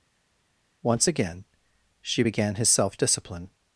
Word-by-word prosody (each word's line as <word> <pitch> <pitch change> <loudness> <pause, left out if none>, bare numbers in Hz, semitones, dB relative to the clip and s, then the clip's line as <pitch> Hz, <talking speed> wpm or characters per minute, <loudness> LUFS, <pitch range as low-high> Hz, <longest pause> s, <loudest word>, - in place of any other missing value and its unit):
Once 120 +7 +2
again 95 - -3 0.6
she 125 - -1
began 105 -3 -1
his 115 -4 +2
self 100 0 +4
discipline. 90 +1 -1
105 Hz, 110 wpm, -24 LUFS, 95-115 Hz, 0.6 s, self